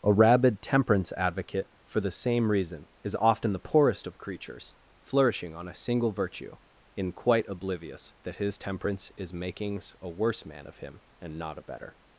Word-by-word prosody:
A 105 - +6
rabid 115 +1 +7
temperance 110 -9 +3
advocate, - - -2
for 110 - -2
the 100 - -1
same 120 +4 +1
reason, 90 -7 -1 0.2
is - - -4
often 115 0 +3
the 95 - -4
poorest 150 - +4
of - - -12
creatures, - - -10 0.3
flourishing 115 -10 +1
on 85 +1 -10
a 90 - -12
single 120 -2 0
virtue, 100 -1 -6 0.4
in 95 -2 -2
quite 115 +4 +2
oblivious 95 -3 -7
that - - -8
his 100 0 -2
Temperance 95 0 -4
is 95 -3 -9
makings 90 +3 -6
a 90 - -8
worse 110 +7 -1
man 75 -1 -15
of - - -17
him - - -14 0.2
and 80 -2 -10
not 80 -2 -8
a - - -9
better. - - -13
100 Hz, 175 wpm, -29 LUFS, 90-115 Hz, 0.4 s, rabid